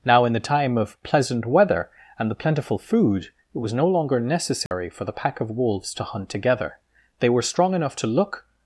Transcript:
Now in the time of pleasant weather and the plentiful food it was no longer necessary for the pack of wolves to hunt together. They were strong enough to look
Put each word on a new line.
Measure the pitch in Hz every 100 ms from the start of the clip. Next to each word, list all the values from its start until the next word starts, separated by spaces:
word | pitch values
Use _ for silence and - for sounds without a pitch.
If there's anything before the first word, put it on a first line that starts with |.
Now | 127 123
in | 120
the | 113
time | - 147 135 117
of | - -
pleasant | - 151 127 123
weather | 113 156 202 85 - - - -
and | 110
the |
plentiful | - 160 151 - 104
food | - 233 156 98 - _ _
it | 151
was | 110
no | 117 170
longer | 180 147 127
necessary | 120 165 - 131 - 92 87
for | -
the | -
pack | - 143 -
of | 110
wolves | 113 123 98 -
to | -
hunt | 107 104 95
together. | 104 123 123 78 - _ _ _ _
They | 123
were | 123
strong | 117 - 185
enough | 185 143 -
to | 113
look | 127 202 - _ _